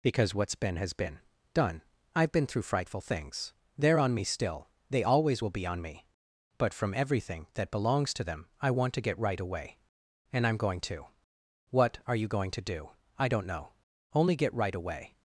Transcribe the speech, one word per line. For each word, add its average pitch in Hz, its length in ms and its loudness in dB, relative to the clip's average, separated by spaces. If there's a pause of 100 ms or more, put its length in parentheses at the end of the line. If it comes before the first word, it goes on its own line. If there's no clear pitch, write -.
"Because 117 320 2
what's 101 220 0
been 92 220 -2
has 90 160 -4
been. 73 260 -4 (340)
Done. 95 300 0 (320)
I've 160 160 4
been 151 160 2
through 110 160 -2
frightful 95 380 -2
things. - 520 -6 (240)
They're 151 220 4
on 127 160 4
me 101 80 -2
still. - 440 -4 (220)
They 131 140 2
always 135 400 4
will 110 80 -2
be 90 160 -6
on 87 160 -2
me. 82 240 -12 (520)
But 107 160 0
from 101 200 -2
everything 113 640 -2
that 101 160 -4
belongs 123 420 2
to - 120 -4
them 80 240 -6 (140)
I 139 80 2
want 127 240 0
to 127 80 -2
get 101 160 -2
right 98 220 -2
away. 90 380 -6 (540)
And 123 140 2
I'm 113 120 2
going 95 240 0
to." 80 260 -8 (640)
"What 123 340 4
are 123 100 0
you 110 120 0
going 98 240 0
to 101 120 -6
do?" 80 280 -8 (280)
"I 131 120 2
don't 107 160 2
know. 85 240 -6 (420)
Only 170 240 4
get 139 160 2
right 104 220 0
away." 85 400 -8 (160)